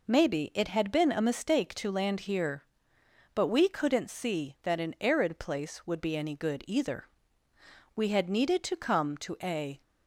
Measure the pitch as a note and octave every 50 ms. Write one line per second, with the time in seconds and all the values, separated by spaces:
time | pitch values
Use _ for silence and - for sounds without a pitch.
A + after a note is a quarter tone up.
0 | _ - A3 C#4+ E4 C4+ F#3 D#3 D3 - _ G3+ G#3 - F#3 A3 G#3+ G3+ G#3 D4+
1 | F4 D4 - - G#3+ A#3 A#3+ - - - D#4+ C#4 B3+ - - - - G#3 F#3+ F#3+
2 | F#3+ G3+ G3 F#3+ - G3+ G3 F#3 E3+ D3 C#3 C#3+ _ _ _ _ _ _ _ _
3 | _ _ _ _ _ _ _ A3 F#3+ D3+ G#3 C#4 F4+ G4 - - - C#4+ C4 A#3
4 | E3+ - - - - A#3+ G#3 E3 D3 C#3 - _ _ F3+ E3+ E3 E3 D#3+ - _
5 | - A#3 D#4 D#4 G#3 E3 E3 _ - - D3 C#3 D3 D#3 - - - - E3+ E3
6 | - D#3+ D#3 D3+ D3 D#3 D3 - D#3+ D#3 C#3+ C#3 - - G3+ C#4 - - B2+ -
7 | - _ _ _ _ _ _ _ _ _ _ _ - - - - _ _ _ -
8 | G#3+ G3+ G#3 G3+ F#3 F3 G3 A3 C4+ C#4 F4+ F4+ - - F#4 - - - G#3+ E3
9 | D3+ D3 D3 - - - E3+ - - F#3 E3+ D3+ D3+ C#3 C#3 C3+ _ _ _ _
10 | _